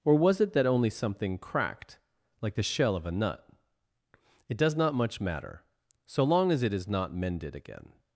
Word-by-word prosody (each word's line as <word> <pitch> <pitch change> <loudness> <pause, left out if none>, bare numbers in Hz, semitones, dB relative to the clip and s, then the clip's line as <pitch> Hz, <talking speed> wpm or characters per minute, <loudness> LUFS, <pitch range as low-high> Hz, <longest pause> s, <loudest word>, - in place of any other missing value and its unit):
Or 150 0 +7
was 190 +6 +5
it 205 -1 +3
that 135 -3 +4
only 125 -3 +3
something 100 -3 -4
cracked, - - -4 0.4
like 105 -3 -4
the 110 - 0
shell 105 0 +2
of 85 -2 -6
a 85 - -5
nut? 100 +3 -3 1.0
It - - -4
does 155 0 +3
not 160 -3 +2
much 115 -2 -1
matter, 85 -7 -6 0.4
so 140 - 0
long 175 +5 +4
as 145 -6 +2
it 110 -4 +1
is 95 -1 -4
not 95 -4 -2
mended 90 -5 -5
again. 70 - -16
110 Hz, 190 wpm, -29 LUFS, 95-150 Hz, 1.0 s, Or